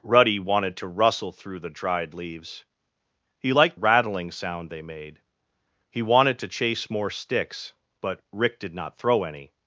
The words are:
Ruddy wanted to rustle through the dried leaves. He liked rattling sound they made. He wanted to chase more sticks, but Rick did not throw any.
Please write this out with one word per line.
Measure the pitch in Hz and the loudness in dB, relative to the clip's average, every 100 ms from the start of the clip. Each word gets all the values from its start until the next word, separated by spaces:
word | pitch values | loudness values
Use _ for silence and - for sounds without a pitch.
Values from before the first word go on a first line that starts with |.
Ruddy | - 120 117 104 | 6 6 6 2
wanted | 92 101 95 92 | 0 0 0 -6
to | 95 | -10
rustle | 90 113 - 98 | 2 2 2 -8
through | - 98 92 | -10 -12 -10
the | 87 | -10
dried | 73 95 87 82 | -6 -2 -2 -4
leaves. | 87 87 82 82 - _ _ _ _ _ _ _ _ | -10 -10 -12 -14 -18 _ _ _ _ _ _ _ _
He | 131 | 2
liked | 135 175 | 4 4
rattling | - 107 117 113 95 87 | 4 4 4 4 -4 -6
sound | - 92 85 82 | -6 -6 -6 -8
they | 80 | -12
made. | 80 80 76 78 _ _ _ _ _ _ _ | -10 -12 -14 -18 _ _ _ _ _ _ _
He | 120 | -6
wanted | 110 120 135 123 | 4 6 6 0
to | 98 | -8
chase | - 117 113 - | -2 -2 -2 -4
more | 107 101 | -4 -4
sticks, | - - 120 85 - - _ _ _ | -6 -2 -2 -2 -10 -16 _ _ _
but | 98 90 _ | -6 -6 _
Rick | 101 117 - | -2 -2 -2
did | 95 | -10
not | 87 78 _ | -8 -10 _
throw | 120 117 | 0 2
any. | 82 73 69 _ | 0 -8 -16 _